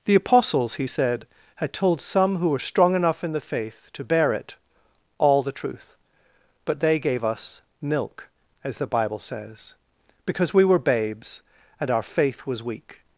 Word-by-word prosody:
The 205 - +5
Apostles, 195 - +4
he 135 - -3
said, 120 -1 -1 0.3
had - - -5
told 175 -6 +1
some 190 0 +2
who 175 0 +1
were 140 -3 0
strong 180 +6 +3
enough 170 -2 +1
in 165 -2 -3
the 155 - -2
faith 110 -3 -7
to 140 - -9
bear 165 -2 +3
it, - - -7 0.6
all 140 -1 +5
the 140 - -4
truth, - - -10 0.7
but 150 - -2
they 160 0 +3
gave 125 -4 -1
us 110 0 -3 0.2
milk, 145 -1 -4 0.3
as - - -6
the - - -3
Bible 110 -2 -1
says, 110 0 -11 0.5
because 180 -3 -1
we 190 -1 +8
were 190 -2 +5
babes 110 -4 -1 0.4
and - - -1
our 115 - +1
faith 135 -2 -1
was 120 -4 -4
weak. 115 -2 -10
140 Hz, 175 wpm, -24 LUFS, 115-175 Hz, 0.7 s, we